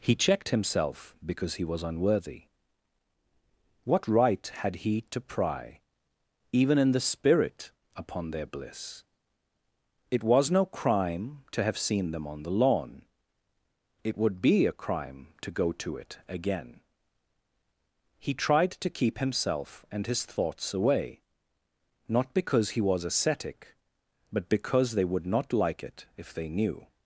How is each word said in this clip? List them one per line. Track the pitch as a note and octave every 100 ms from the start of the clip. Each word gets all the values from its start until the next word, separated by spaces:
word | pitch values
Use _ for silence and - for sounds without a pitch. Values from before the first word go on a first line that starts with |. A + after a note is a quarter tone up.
He | -
checked | A#2 - G3 -
himself | A2+ G2 F#2+ D2+ C2 - _
because | D#2 F2 E2+
he | -
was | E2 E2
unworthy. | E2 E2 F#2+ G#2+ D#2 B1 _ _ _ _ _ _ _ _ _ _ _ _ _ _
What | - F3+ -
right | A2 B2 G2 - -
had | G2+ F2+
he | G#2+ G#2+ -
to | B2
pry, | - - F2 C2+ A#1 - _ _ _ _ _ _ _
even | B2 C3 D3
in | C3+
the | B2+
spirit, | - - C#3 E3 G2+ _ - _ _
upon | - E2 F2+ E2
their | D#2 D2
bliss? | C#2+ C2 - - - _ _ _ _ _ _ _ _ _ _ _
It | B2
was | A2 B2 C#3+
no | F#3
crime | F#3+ - C3 G#2 F2+ E2+ A#2 D3 -
to | -
have | G#2 G#2
seen | - G#2 F2
them | D#2+
on | D2 D2+
the | D#2+
lawn. | G2 C3 G2 B1+ A#1+ _ _ _ _ _ _ _ _ _ _
It | A2 G#2
would | A2 F#2
be | C3 G3+
a | G#2
crime | - - E2+ C2+ C2+ C2+ _
to | -
go | E2+ F2
to | E2+ F2 C2+
it | - - -
again. | F2+ G2 F#2 B1 A#1+ _ _ _ _ _ _ _ _ _ _ _ _ _ _
He | -
tried | C3+ - D3+ F3+
to | - D3
keep | - A#2 -
himself | C3+ B2+ G2+ D#2 C#2+ - -
and | G#2 G2+
his | B2
thoughts | - - E2+ - -
away, | G2 A2 B2+ B1+ - _ _ _ _ _ _ _ _ -
not | A#2 C3
because | F#3+ - B2 G#2
he | A#2
was | G2 F#2
ascetic, | E2+ - - D3 D2+ - - _ _ _ _ _ _
but | G#2 F2+
because | G#2+ - C3 B2+
they | A2
would | F2+ F2+ F2
not | A2+ -
like | A2+ F2 E2
it | - - - -
if | E2+
they | - D#2+
knew. | E2+ G#2+ - - _